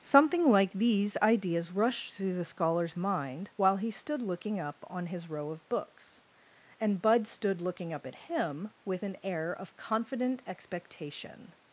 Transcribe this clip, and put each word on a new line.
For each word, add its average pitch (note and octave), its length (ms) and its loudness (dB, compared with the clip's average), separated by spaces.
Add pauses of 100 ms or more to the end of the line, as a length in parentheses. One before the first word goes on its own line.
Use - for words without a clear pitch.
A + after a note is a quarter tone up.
Something D#4 460 6
like G3 220 6
these G#3 500 2
ideas F#3 500 2
rushed G#3+ 440 -2
through F#3+ 180 -2
the F3+ 100 -2
scholar's E3+ 540 0
mind F3 580 -2
while G3 220 4
he A3 140 -2
stood D4+ 280 -4
looking G#3 400 -4
up D3 300 -6
on F3+ 160 -4
his E3+ 240 -8
row D3+ 220 -4
of D#3+ 180 -12
books, - 540 -6 (560)
and G3+ 240 0
Bud A3 240 4
stood F#3+ 340 -2
looking F3 320 -4
up C#3 140 -8
at B2+ 80 -10
him G3+ 560 -4 (120)
with F#3 220 -4
an G3 220 -6
air E3+ 280 -4
of - 220 -10
confident B3 720 -2
expectation. - 1040 -10 (200)